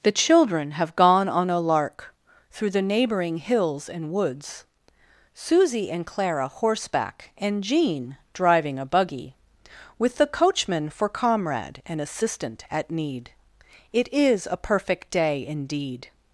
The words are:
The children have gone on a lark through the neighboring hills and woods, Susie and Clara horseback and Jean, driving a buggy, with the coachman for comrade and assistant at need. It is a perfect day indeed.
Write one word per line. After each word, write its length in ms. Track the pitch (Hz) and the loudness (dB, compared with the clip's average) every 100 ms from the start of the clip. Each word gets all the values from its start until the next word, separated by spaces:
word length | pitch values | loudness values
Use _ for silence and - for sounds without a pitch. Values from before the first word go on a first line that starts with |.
The 80 | 214 | 0
children 600 | 208 - 330 269 165 147 | 0 4 6 6 0 -4
have 240 | 151 165 | -2 -4
gone 340 | - 180 185 190 | 4 6 6 2
on 220 | 170 180 | 0 0
a 80 | 175 | 0
lark 560 | 165 156 147 - - _ _ _ _ | 2 2 0 -6 -20 _ _ _ _
through 200 | - 214 | -6 -2
the 100 | 196 | 0
neighboring 560 | 190 214 247 208 170 165 | 0 0 0 0 -2 -4
hills 500 | 180 240 170 143 - | 0 0 2 -2 -10
and 240 | 170 156 | -10 -4
woods, 540 | 185 175 131 - - _ _ _ _ _ _ _ | -2 -2 -4 -14 -16 _ _ _ _ _ _ _
Susie 560 | - - 339 370 240 185 | -16 2 4 4 0 -4
and 140 | 170 | -6
Clara 420 | 165 - 190 151 135 | -6 -4 -2 0 -4
horseback 840 | - 220 220 - 139 104 - - _ | -2 -2 -2 -2 -2 -4 -8 -20 _
and 260 | 202 208 | -4 -4
Jean, 540 | 196 302 285 147 123 139 _ | 0 2 2 -2 -8 -14 _
driving 460 | - 180 170 151 135 | 2 4 4 2 -6
a 60 | |
buggy, 500 | 135 180 185 135 131 _ _ _ - - - _ | 0 2 2 -4 -12 _ _ _ -20 -20 -20 _
with 180 | 240 - | -2 2
the 80 | |
coachman 640 | 294 - 359 - - 165 151 | 0 4 2 2 -4 -4 -4
for 180 | - 208 | -4 -4
comrade 760 | - 240 220 170 127 71 143 - | 0 0 0 -2 -4 -8 -16 -8
and 140 | 160 | -6
assistant 640 | 147 - 220 - 131 110 - | -6 -4 -4 -4 -10 -10 -6
at 180 | 156 - | -6 -4
need. 420 | 165 151 127 120 _ _ _ _ - _ | -6 -4 -8 -12 _ _ _ _ -20 _
It 160 | 226 247 | -2 0
is 360 | 277 277 208 - | 2 4 2 0
a 60 | 180 | -6
perfect 540 | - 202 - 180 - | 0 0 0 -4 -2
day 360 | 180 160 143 131 | 0 0 0 -4
indeed. 640 | 151 135 147 139 123 - _ _ | -6 -4 -4 -6 -10 -14 _ _